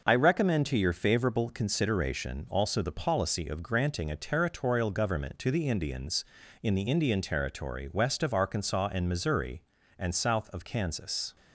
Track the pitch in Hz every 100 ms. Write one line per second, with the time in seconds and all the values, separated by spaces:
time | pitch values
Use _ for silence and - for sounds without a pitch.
0 | - 123 151 185 196 156 - 117 92 85
1 | 104 117 123 117 117 - 104 - 104 104
2 | 67 62 64 65 60 92 107 - 80 -
3 | - 156 82 - 80 78 85 113 147 147
4 | 78 76 - 151 170 - 127 120 113 92
5 | 104 85 69 - 131 156 147 107 76 65
6 | 67 - - - - - 113 95 101 160
7 | 147 98 - 76 67 - 69 64 69 85
8 | 123 - 151 104 95 107 - 95 98 92
9 | 87 87 151 120 65 62 _ _ _ -
10 | 90 - 123 110 - 87 - 120 90 -
11 | - - - - _